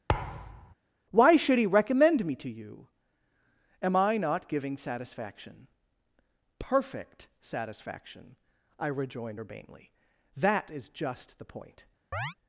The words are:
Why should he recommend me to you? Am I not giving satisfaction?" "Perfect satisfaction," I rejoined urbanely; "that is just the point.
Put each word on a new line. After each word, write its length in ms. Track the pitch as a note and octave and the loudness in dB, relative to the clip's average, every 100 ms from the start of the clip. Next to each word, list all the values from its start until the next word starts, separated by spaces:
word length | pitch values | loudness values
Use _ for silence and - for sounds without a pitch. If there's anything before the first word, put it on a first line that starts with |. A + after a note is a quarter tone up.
| _ - - - - - - _ _ _ _ | _ -2 -2 -12 -16 -18 -20 _ _ _ _
Why 260 | G3+ C4+ E4 | 6 8 8
should 220 | - B3 | 6 4
he 80 | G#3+ | 6
recommend 580 | G3+ G#3 C4 D#4 D4+ | 4 4 6 6 6
me 100 | E3+ C3 | 0 -4
to 120 | C3+ | -8
you? 400 | A2+ G#2+ G#2+ - _ _ _ _ _ _ _ _ _ | -12 -14 -16 -20 _ _ _ _ _ _ _ _ _
Am 140 | F#3 F#3 | 0 2
I 200 | G3+ A3+ | 2 0
not 320 | D#3+ E3+ - | 0 -2 -2
giving 280 | D3+ C#3 C#3 | -4 -4 -8
satisfaction?" 920 | D3 A#2+ B2 - G#2+ - - G#2+ B2 _ _ _ _ _ _ _ _ _ | -6 -8 -8 -10 -12 -12 -20 -20 -20 _ _ _ _ _ _ _ _ _
"Perfect 680 | - C4+ C4 A2+ F2 - - _ | 0 0 0 -12 -12 -20 -20 _
satisfaction," 960 | - B2+ A2 G#2+ - - - - - - _ _ _ - | -10 -8 -8 -10 -12 -12 -14 -20 -20 -20 _ _ _ -8
I 80 | D3+ | -6
rejoined 540 | C3+ C3+ B2+ A2+ G#2+ | -4 -6 -8 -10 -10
urbanely; 540 | G#2+ A2 - D2 - _ _ _ _ - | -12 -14 -16 -20 -20 _ _ _ _ -2
"that 340 | F#3+ G#3 - | 0 0 -4
is 180 | D3+ A2+ | -14 -14
just 500 | - C#3+ B2 - _ | -8 -8 -8 -16 _
the 60 | |
point. 420 | - A2+ - - - _ _ - - - | -18 -16 -18 -20 -20 _ _ -8 -8 -10